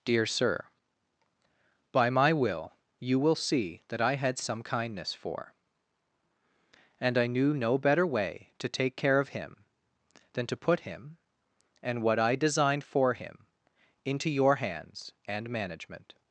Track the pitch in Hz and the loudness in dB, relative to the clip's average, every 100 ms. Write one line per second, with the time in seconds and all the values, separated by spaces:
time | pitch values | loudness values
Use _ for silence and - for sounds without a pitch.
0 | - 117 110 - 120 87 - _ _ _ | 0 0 0 0 0 -2 -8 _ _ _
1 | _ _ _ _ _ _ _ _ _ 131 | _ _ _ _ _ _ _ _ _ 2
2 | 120 131 143 160 117 82 78 _ _ _ | 4 4 4 4 2 0 -8 _ _ _
3 | 123 131 151 156 - 147 92 87 _ 113 | 0 2 2 2 0 0 -2 -8 _ -2
4 | 117 139 135 127 - 113 113 123 117 98 | -2 0 -2 -2 -6 -6 -4 -4 -4 -8
5 | 85 - 90 - - _ _ _ _ _ | -10 -8 -8 -8 -12 _ _ _ _ _
6 | _ _ _ _ _ _ _ _ _ _ | _ _ _ _ _ _ _ _ _ _
7 | 127 123 120 123 143 151 113 135 139 151 | 0 2 2 2 2 2 2 2 4 2
8 | 180 120 92 - - _ - - 131 - | 2 0 -2 -6 -18 _ -8 -2 -4 0
9 | 143 135 139 110 80 - _ _ _ _ | 2 2 0 -8 -10 -16 _ _ _ _
10 | _ - _ - 120 120 - 170 104 85 | _ -20 _ -8 -6 -4 0 0 -2 -14
11 | 135 165 _ _ _ _ _ _ 127 120 | -16 -20 _ _ _ _ _ _ -6 0
12 | 113 110 113 131 156 151 143 143 - 143 | 2 2 2 2 0 2 0 0 -2 2
13 | 127 120 85 - _ _ _ _ _ _ | 2 0 -10 -16 _ _ _ _ _ _
14 | 135 139 160 139 135 135 113 80 82 - | -6 -4 -2 4 4 4 0 -6 -12 -18
15 | - _ - 104 117 117 95 92 - 87 | -18 _ -8 -8 -6 -6 -6 -8 -14 -16
16 | - - _ | -18 -20 _